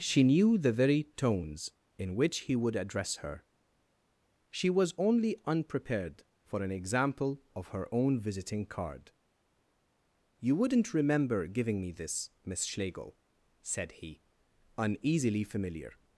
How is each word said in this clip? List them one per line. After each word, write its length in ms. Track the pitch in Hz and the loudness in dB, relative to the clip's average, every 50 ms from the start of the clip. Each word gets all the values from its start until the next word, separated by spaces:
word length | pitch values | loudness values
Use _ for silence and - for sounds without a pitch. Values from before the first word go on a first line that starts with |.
She 220 | - - - 147 131 | -2 4 6 6 8
knew 340 | 127 143 170 208 220 233 | 8 8 8 6 6 4
the 140 | 202 147 123 110 | 4 2 2 4
very 300 | 117 127 139 147 151 151 - _ | 4 4 4 4 2 0 -4 _
tones 540 | - 139 123 107 90 82 78 76 78 - - _ _ _ _ _ | -2 0 2 2 0 -2 -6 -8 -10 -12 -14 _ _ _ _ _
in 180 | - 98 92 90 | -8 -6 -4 0
which 240 | 107 143 170 - - | 0 0 0 0 -6
he 160 | - - 131 | -4 -2 -2
would 200 | 120 117 117 110 | 0 0 0 -2
address 420 | 101 92 101 - 101 95 - - | -2 -6 -4 -4 -6 -4 -4 -8
her. 280 | - - 73 73 76 _ _ _ _ _ _ _ _ _ _ _ _ _ _ _ _ _ _ _ _ _ _ | -8 -8 -10 -10 -12 _ _ _ _ _ _ _ _ _ _ _ _ _ _ _ _ _ _ _ _ _ _
She 180 | - - - | -8 -2 0
was 280 | 185 180 190 190 165 - | 2 4 4 2 2 0
only 400 | - 185 214 233 233 220 220 196 - _ | 0 2 2 4 4 2 0 -2 -2 _
unprepared 800 | - 160 165 156 - - 135 - - 123 101 90 80 71 - _ _ _ _ _ | 0 0 0 0 -2 -4 -6 -2 -2 -4 -2 -2 -6 -10 -14 _ _ _ _ _
for 200 | _ - 101 98 | _ -4 -4 -2
an 80 | 95 | -2
example 680 | 95 95 90 92 117 127 135 143 131 - 135 139 139 139 _ _ _ | -4 -4 -4 -2 0 0 0 0 0 -2 -4 -4 -4 -6 _ _ _
of 120 | 101 92 | -14 -12
her 200 | - - 95 - - | -8 -8 -8 -6 -2
own 260 | - 120 127 139 135 120 | 0 2 2 2 2 0
visiting 460 | 101 107 95 95 92 - 113 104 101 | -2 -4 -6 -6 -6 -6 -6 -6 -6
card. 480 | - - - 90 76 71 71 - - _ _ _ _ _ _ _ _ _ _ _ _ _ _ _ _ _ _ _ _ _ _ _ _ _ _ | -6 -6 -6 -6 -6 -8 -12 -16 -20 _ _ _ _ _ _ _ _ _ _ _ _ _ _ _ _ _ _ _ _ _ _ _ _ _ _
"You 160 | 113 123 139 | 0 0 2
wouldn't 380 | 175 247 262 269 240 214 - - | 2 2 4 4 2 2 2 0
remember 540 | 160 147 143 147 147 143 123 117 98 82 82 | 2 2 4 4 2 2 2 0 -2 -2 -2
giving 340 | 98 123 117 113 107 98 | -2 -2 0 0 0 -2
me 100 | 92 90 | -2 -6
this, 380 | 82 82 82 76 - - - - _ _ _ | -6 -8 -8 -6 -6 -8 -8 -10 _ _ _
Miss 180 | 95 92 - | -8 -6 -4
Schlegel?" 540 | - - - 107 98 92 - 82 - - - _ _ _ _ _ _ _ _ _ | -6 -6 -4 -4 -4 -4 -4 -8 -12 -12 -16 _ _ _ _ _ _ _ _ _
said 300 | _ - - - 90 80 - - | _ -8 -6 -6 -6 -8 -10 -14
he, 240 | - - 73 _ _ _ _ _ _ _ _ _ _ _ _ - | -14 -14 -14 _ _ _ _ _ _ _ _ _ _ _ _ -2
uneasily 640 | 110 107 104 - - 147 160 165 131 117 104 107 | 0 0 -2 0 0 0 2 2 2 2 2 0
familiar. 560 | 104 - - 110 98 90 82 78 67 58 - _ _ _ _ | -2 -2 -4 -4 -4 -4 -6 -8 -10 -12 -16 _ _ _ _